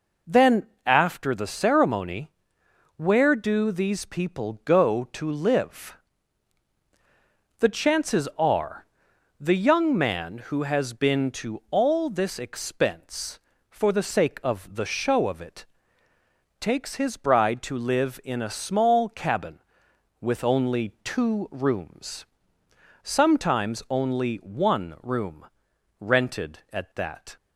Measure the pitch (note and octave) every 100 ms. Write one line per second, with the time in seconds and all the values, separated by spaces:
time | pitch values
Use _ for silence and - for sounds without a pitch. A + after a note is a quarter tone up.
0 | _ _ - G#3+ C4 A3 - _ - C3+
1 | E3+ - C#3 A2+ G#2 - G#3+ D4+ G#3 G#2+
2 | F2+ F#2 D3+ _ _ _ _ _ _ -
3 | D#3+ A3 C#4+ C4 G#3+ G#3+ G#3+ F3+ G3 G3+
4 | - - F3+ - G#2+ A2 - F3+ C#3 A2
5 | B2+ - D#3 D3 F3+ A#3+ E2 - - -
6 | _ _ _ _ _ _ _ _ _ _
7 | _ _ _ _ _ _ A3+ - D4+ D#4+
8 | D4 F#3 C#3 - D#3 F#2 D2 - _ _
9 | _ _ _ _ D3 F#3 A3 E4 D#4+ A#3
10 | B2+ F2 E2 A2+ - C#3+ C#3+ D3 C3 A#2
11 | C#3 C#3 C3+ - A#2+ G#2+ _ F3+ C4 E4
12 | D#4+ F3+ F#3+ - B2 - - - B2 E2
13 | _ - - - _ _ _ - G#3 G3
14 | - - D#3+ - C3 G#2 F#2+ G2+ G#2 -
15 | - C4+ A#2 E2 E2 - - _ _ _
16 | _ _ _ _ _ _ G3+ C4 - -
17 | C4+ - C#3+ B2 G#2+ B2 - C3 A#2+ B2+
18 | C3 B2 - B2 A2 - - G3 A#3 A#3
19 | A3+ - E3 A2 E2+ D2+ _ _ _ _
20 | _ _ A2+ A#2+ A#2+ C3 B2+ B2 A2 _
21 | - - A#3 G#3+ F#3+ C3+ C3+ G#2+ E2 -
22 | - - - _ _ _ _ _ _ _
23 | - - D#4 D4+ F3+ B2 G#2 A2+ - C3
24 | C3 B2+ B2+ A2+ F#2+ G#2+ G3+ C#3 F2 D#2
25 | - B2+ G2 D2+ - _ _ _ _ _
26 | G#2 B2+ B2+ - D#2 D2+ _ G#2 F2+ -
27 | E2+ - - - _